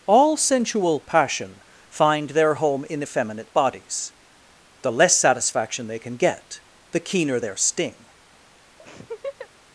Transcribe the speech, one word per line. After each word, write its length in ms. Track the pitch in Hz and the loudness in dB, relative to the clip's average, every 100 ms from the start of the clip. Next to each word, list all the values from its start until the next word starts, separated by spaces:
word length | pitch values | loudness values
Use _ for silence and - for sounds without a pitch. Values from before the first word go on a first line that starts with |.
All 320 | - 220 302 302 | 6 6 6 2
sensual 600 | - 262 226 220 180 147 | 0 0 0 0 0 0
passion 640 | - 165 135 - 98 95 - - - | 2 2 2 -4 -10 -16 -20 -20 -20
find 400 | - 156 151 147 | 0 2 2 -2
their 260 | 147 156 | 2 2
home 300 | 143 151 139 143 | 2 0 -2 -6
in 140 | 151 | -8
effeminate 500 | 143 143 110 107 110 | -4 -4 -4 -8 -2
bodies; 580 | 160 135 95 - - - - _ _ _ _ _ _ | 0 0 -2 -10 -10 -10 -16 _ _ _ _ _ _
the 100 | 131 | -4
less 260 | 117 180 - | 2 4 6
satisfaction 720 | 147 120 - 127 110 - 113 | 4 2 0 -4 -4 -8 -10
they 100 | 113 | -10
can 180 | 117 120 | -10 -2
get 440 | 175 - - - _ _ _ | -2 -2 -14 -20 _ _ _
the 80 | 170 | -6
keener 400 | - 190 151 120 | -2 -2 0 -2
their 180 | 113 95 | -4 -4
sting. 520 | - - 143 - - _ _ _ _ _ _ _ - - - 453 554 - - _ _ | -4 -2 -6 -8 -20 _ _ _ _ _ _ _ -20 -20 -16 -12 -12 -14 -20 _ _